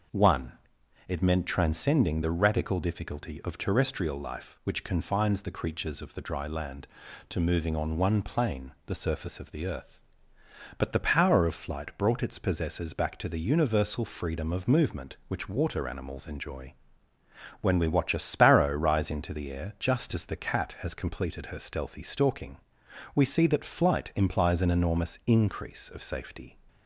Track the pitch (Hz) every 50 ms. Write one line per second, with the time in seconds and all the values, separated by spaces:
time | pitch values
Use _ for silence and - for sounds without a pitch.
0 | _ _ - 98 104 95 76 67 64 60 - - _ _ _ _ _ _ _ _
1 | _ - 92 80 90 90 90 92 87 - - - 87 80 78 - - 139 156 156
2 | 107 82 76 80 76 80 85 85 98 104 110 - - - 98 90 80 87 - -
3 | - - 76 73 - 85 76 - - 87 - - - - 98 117 135 - - -
4 | 90 78 71 71 71 64 64 - - - - _ _ - - - - - 90 82
5 | - - 98 101 107 107 101 95 - - 92 - - 82 80 - - 80 73 -
6 | 73 71 - - - - 82 71 71 76 78 80 78 71 67 71 69 - - -
7 | - - - - - _ - 85 85 82 87 85 78 80 80 78 78 78 80 80
8 | 92 98 107 104 98 - - 120 123 107 76 65 67 67 - _ _ - 92 -
9 | - 82 76 - - 82 - - 80 - - 78 82 92 80 67 - - - -
10 | _ _ _ _ _ _ _ _ - - - - - - - _ - - - -
11 | - - - 156 180 190 170 98 85 82 80 - - - 76 71 73 - - -
12 | 101 107 123 123 123 - - - - 98 85 80 82 76 - - 87 78 76 -
13 | 82 78 - - - 85 82 82 82 98 143 170 156 117 110 104 104 - - -
14 | 117 - - - - 85 82 80 80 80 85 92 92 - 135 165 160 - - 69
15 | 67 65 - - - - 98 - - - 95 120 156 156 - 80 67 62 64 65
16 | 67 67 69 67 - 78 76 71 - 71 67 65 64 65 - _ _ _ - _
17 | _ _ _ _ _ _ _ - - - - - - 98 90 87 82 80 80 87
18 | - - - 82 - - - - 120 135 139 101 73 71 71 76 78 78 78 78
19 | 76 - 78 73 71 - 78 76 71 69 67 67 78 98 - - - - 127 120
20 | - - - 85 - - 120 - - - - 113 80 - - - - 85 - -
21 | - 87 - - 95 82 - - 78 - - 78 - - - 80 71 - - 71
22 | - - - - 139 135 - - - - 65 - _ _ _ _ _ _ - -
23 | - - - 147 139 - - - 165 156 147 147 - - - - 170 180 - 69
24 | - - - - 98 90 - - 90 87 87 80 90 87 87 87 87 85 82 82
25 | 85 - - - _ - 117 113 110 101 - - - - - - - - - -
26 | - - - 65 - - - - 62 60 - - _ - _ _ _